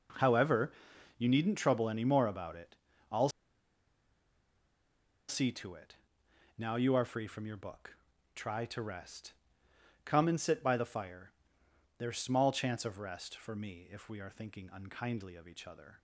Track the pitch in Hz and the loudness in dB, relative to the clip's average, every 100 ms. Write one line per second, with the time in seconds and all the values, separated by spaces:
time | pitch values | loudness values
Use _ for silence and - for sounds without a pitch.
0 | _ - 131 117 147 117 139 - - - | _ 2 4 6 6 4 0 -6 -20 -20
1 | - _ 120 135 175 202 147 120 113 110 | -20 _ 4 6 4 2 2 4 2 2
2 | 120 143 113 95 85 82 85 _ _ _ | 4 4 4 0 -8 -10 -16 _ _ _
3 | _ 107 139 - _ _ _ _ _ _ | _ 2 2 0 _ _ _ _ _ _
4 | _ _ _ _ _ _ _ _ _ _ | _ _ _ _ _ _ _ _ _ _
5 | _ _ - - 127 117 98 82 78 - | _ _ -8 0 0 0 -12 -14 -18 -20
6 | _ _ _ _ _ - 113 117 127 131 | _ _ _ _ _ -6 -2 2 4 4
7 | 120 117 107 - 107 104 95 - - - | 2 -4 -8 -8 -10 -10 -12 -14 -20 -20
8 | _ _ _ - 113 107 117 - 107 90 | _ _ _ -8 -4 -4 -4 -4 -6 -8
9 | - - - _ _ _ _ _ _ _ | -12 -16 -18 _ _ _ _ _ _ _
10 | - 147 165 165 - 156 131 123 120 113 | 2 4 4 2 2 2 2 2 0 -4
11 | 95 90 101 _ _ _ _ _ _ _ | -8 -12 -20 _ _ _ _ _ _ _
12 | 120 110 - 127 139 - 131 120 117 98 | -6 -4 2 4 4 4 -2 -2 -4 -6
13 | 98 87 - - - 107 104 87 87 101 | -10 -10 -12 -12 -8 -6 -6 -10 -14 -16
14 | - 107 98 - 110 101 92 95 95 - | -12 -12 -12 -10 -10 -10 -12 -12 -12 -6
15 | 120 117 95 87 82 82 - 78 73 107 | -4 -4 -6 -14 -16 -14 -14 -16 -20 -20